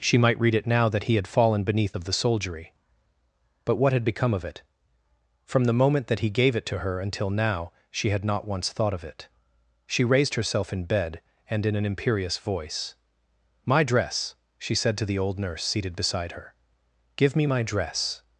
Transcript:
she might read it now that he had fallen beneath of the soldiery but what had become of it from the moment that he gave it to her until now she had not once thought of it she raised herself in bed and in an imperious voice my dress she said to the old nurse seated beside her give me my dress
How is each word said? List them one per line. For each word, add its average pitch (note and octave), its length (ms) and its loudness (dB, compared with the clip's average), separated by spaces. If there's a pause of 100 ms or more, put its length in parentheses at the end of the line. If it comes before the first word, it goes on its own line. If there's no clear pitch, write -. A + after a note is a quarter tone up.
she - 160 4
might A#2 220 6
read A2+ 160 4
it G#2 100 0
now A#2 240 4
that G#2 140 0
he A2+ 120 2
had F#2+ 120 0
fallen A2 360 4
beneath G#2 320 0
of F2 100 -6
the F#2 80 -4
soldiery F#2+ 600 -2 (920)
but A#2 80 2
what C3 180 4
had B2 100 0
become A2+ 300 0
of F2 120 -2
it - 180 -12 (840)
from B2+ 200 2
the A#2 100 2
moment C#3 320 2
that A2 140 0
he G#2+ 100 0
gave A#2+ 260 2
it G2 100 -4
to G2 120 -4
her F#2 200 -4
until G2 300 -4
now G2+ 420 -2 (200)
she - 180 -2
had G2 160 0
not G#2 220 -2
once F#2+ 260 -6
thought G#2 220 -2
of E2 100 -10
it - 240 -16 (560)
she - 180 0
raised C3 320 2
herself G#2 380 -2
in F#2 120 -4
bed F2 360 -2 (300)
and G#2+ 160 0
in G#2 80 2
an G#2 100 0
imperious G2 540 -2
voice - 560 -6 (720)
my C#3+ 160 4
dress A#2+ 520 0 (220)
she - 160 -6
said A2 240 0
to A2+ 80 -2
the G2 140 0
old F#2+ 200 -2
nurse F2+ 240 -6
seated F#2 320 -4
beside F2+ 380 -4
her - 220 -16 (640)
give C#3 200 4
me D3+ 80 2
my C3 180 2
dress G2+ 600 -4 (200)